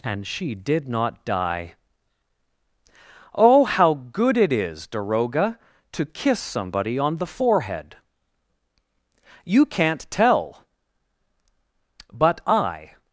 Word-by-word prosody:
And 100 -1 -6
she 145 - -6
did 140 +10 -3
not 115 -1 -4
die!... 85 -5 -4 1.6
Oh, 250 +6 +7
how 175 -8 +4
good 155 - -1
it 215 -6 +3
is, 80 -9 -3
daroga, 120 - -2 0.4
to 160 - -3
kiss 240 - -1
somebody 100 +1 -4
on 145 +4 -1
the 180 - -5
forehead!... 220 - -2 1.5
You 265 +11 +5
can't 160 -5 -1
tell!... - - +1 1.5
But - - +1
I! - - 0
145 Hz, 100 wpm, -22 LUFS, -, 1.6 s, Oh